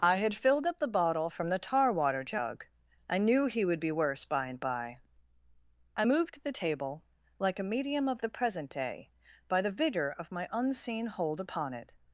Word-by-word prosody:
I 175 +1 +8
had 215 +3 +2
filled 265 +7 +4
up 345 0 0
the 295 - +1
bottle 165 - +2
from 170 0 -4
the 185 +1 +1
tar 265 +6 +4
water 140 - +1
jug. 130 - -4 0.4
I 180 - +2
knew 240 +8 +5
he 230 -5 +1
would 170 -3 +1
be 160 -1 0
worse 150 -3 0
by 135 -1 -1
and 130 0 -8
by. 120 -2 -4 0.9
I - - +2
moved 290 +5 +2
the 285 - -3
table, 155 - -3 0.3
like 190 0 0
a 195 +1 -4
Medium 275 +3 0
of 255 -3 -2
the 225 - -1
present 200 - -2
day, 130 - -5 0.4
by 185 0 +3
the 205 +1 0
vigor 195 - 0
of 170 +2 -10
my 180 0 -4
unseen 235 -1 +1
hold 165 -7 -3
upon 160 -7 -4
it. 120 -1 -12
185 Hz, 200 wpm, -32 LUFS, 155-240 Hz, 0.9 s, I